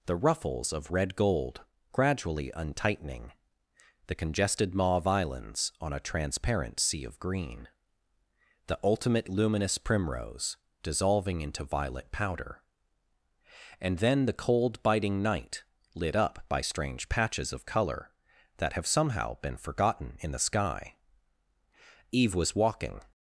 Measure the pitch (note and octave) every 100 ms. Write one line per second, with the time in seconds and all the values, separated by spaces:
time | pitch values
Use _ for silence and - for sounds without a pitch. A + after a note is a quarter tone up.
0 | - F2 C#3 D#3+ D2+ B1+ A#1+ D#2 D2+ F2+
1 | F#2+ - G2+ E2+ B1+ - - _ _ -
2 | C3+ C3+ E2+ D#2 C2+ - D#2 C#2+ G#2+ G2+
3 | D2+ B1 A1+ - _ _ _ _ - _
4 | - - D#2+ D#2+ G2 - G2 F#2+ F#2 F2+
5 | F2+ G2 E2 B1+ G#1 - - _ D#2 C#2+
6 | - E2+ D2 - B2 G#2+ A#1+ - - D#2+
7 | B1 - F#2 F#2+ D2 A1+ A#1+ _ _ _
8 | _ _ _ _ _ _ - - G2 A2
9 | B2 A#2 - F#2+ G#2+ G#2 G2 - - G#2+
10 | E2+ B1 G#1+ - - - _ _ F2+ -
11 | F#2+ G#2 G2 E2+ D2 - C#2+ C#2+ C#2+ B1+
12 | - - G2+ F2 - - _ _ _ _
13 | _ _ _ _ _ - - - F#2 F2
14 | A2+ C#3 B2+ - - A#2+ B2 A2+ G#2+ A2
15 | G2+ G2 G#2+ F2+ - - - _ _ -
16 | E2 G#2+ G#2 - - C#2 - - C#2+ B1+
17 | - - A2 - C#2 D2 - A2 F#2 A#1+
18 | - _ _ _ _ - D#2 - E2+ -
19 | D#3 G2 A1+ - C#2+ A#1+ - - G#2 -
20 | C#2+ - D#2 C2 - G#2+ G2 G#1 - _
21 | _ _ _ _ _ _ _ _ - -
22 | _ B2+ A#2+ F#2 D#2+ F#2+ A2 - A1 G1+
23 | - _